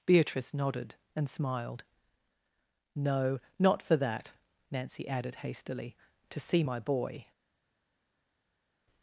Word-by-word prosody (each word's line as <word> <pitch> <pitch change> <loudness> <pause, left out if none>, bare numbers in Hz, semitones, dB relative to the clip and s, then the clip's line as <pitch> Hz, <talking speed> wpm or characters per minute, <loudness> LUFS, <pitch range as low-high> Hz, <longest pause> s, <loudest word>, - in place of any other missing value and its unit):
Beatrice 155 -8 +6
nodded 135 -5 -2 0.2
and 150 -3 0
smiled. 130 -4 -3 1.1
'No, 135 -2 +2 0.2
not 190 +1 +6
for 165 - +6
that,' 130 -6 -2 0.4
Nancy 130 -1 -5
added 125 -1 -4
hastily. 60 - -6 0.3
'To - - -4
see 170 -2 +4
my 125 -6 0
boy. 125 +2 -1
135 Hz, 100 wpm, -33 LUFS, 125-145 Hz, 1.1 s, Beatrice